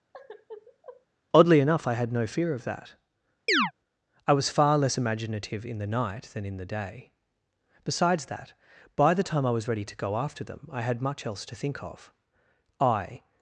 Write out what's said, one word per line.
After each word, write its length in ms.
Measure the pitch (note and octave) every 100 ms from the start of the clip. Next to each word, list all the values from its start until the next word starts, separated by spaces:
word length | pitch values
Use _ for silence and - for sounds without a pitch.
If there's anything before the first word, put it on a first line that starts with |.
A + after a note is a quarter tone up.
| _ C5+ C5 G#4 _ G#4+ - _ - - _ _ _
Oddly 260 | D#3 E3+ D#3
enough 280 | C3+ E3 -
I 60 |
had 180 | A#2 A#2+
no 140 | A#2+ A2
fear 280 | - E3+
of 100 | B2+ A2+
that. 280 | G2+ - - _ _ _ _ - E4+ F#3+ _ _ _ _ _ -
I 60 |
was 160 | C#3+ -
far 300 | - D3 D3+
less 220 | C3+ -
imaginative 680 | A#2+ A2 A2+ G#2+ - G#2+
in 140 | A#2 A2
the 80 | G#2
night 380 | A2+ A2+ G2 -
than 120 | -
in 120 | G2 F#2+
the 100 | F#2
day. 460 | G#2+ F#2+ B2+ - _ _ _ _ _ _ _
Besides 440 | - - F3 F3+ C3
that, 260 | - - - _ - -
by 200 | - D3
the 80 | F3+
time 240 | F#3 D3+ C3
I 40 |
was 160 | A#2 A2
ready 180 | A2
to 120 | G#2 -
go 200 | G#2 G#2+
after 280 | C#3+ -
them 240 | G2+ F#2+ C#3
I 120 | B2+
had 180 | A#2 A#2+
much 240 | C3 C#3+
else 200 | A#2+ G2+
to 100 | -
think 280 | G#2+ C#3+ C3+
of. 300 | E2+ - - _ _ _ _ _ _ _
I 440 | C3 G#2+ F2+ A#2+ _ _